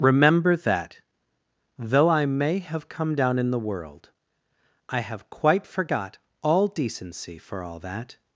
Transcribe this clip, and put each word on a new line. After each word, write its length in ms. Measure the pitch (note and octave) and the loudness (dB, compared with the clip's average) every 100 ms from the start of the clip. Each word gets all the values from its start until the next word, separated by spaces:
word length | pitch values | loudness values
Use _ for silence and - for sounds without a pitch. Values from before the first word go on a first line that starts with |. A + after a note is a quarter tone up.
Remember 540 | C3 C3+ D3 E3+ E3+ | 6 6 6 6 4
that, 420 | F3 A2+ F2+ E2+ - _ _ _ _ _ _ _ - | 2 0 -2 -4 -18 _ _ _ _ _ _ _ -12
though 320 | A2+ C3+ E3 | 0 4 4
I 160 | D#3+ | 2
may 320 | C#3+ C3+ C#3+ F#3+ | 0 0 -2 -2
have 320 | F3 D#3 - | -6 -10 -8
come 240 | - D#3+ | -6 -2
down 240 | D3 B2+ B2+ | 0 0 2
in 140 | B2 | 0
the 80 | B2 | -2
world, 500 | G#2+ F#2+ D#2 D2 _ _ _ _ _ _ _ _ - | -4 -6 -8 -16 _ _ _ _ _ _ _ _ -6
I 120 | B2+ | -6
have 280 | G#2+ G#2+ - | -4 -10 -12
quite 340 | - D3+ F#3+ | -2 0 0
forgot 540 | - - E3 C3 F#2+ - _ _ | -2 -6 -4 -4 -4 -14 _ _
all 260 | D#3 E3+ G3+ | 0 2 0
decency 720 | F#3 B2 - F2+ E2 - E2+ | -2 -4 -6 -12 -14 -14 -16
for 240 | - F#2+ | -10 -10
all 160 | F2+ E2+ | -10 -10
that. 340 | F2+ G2+ B2+ - _ | -10 -10 -12 -20 _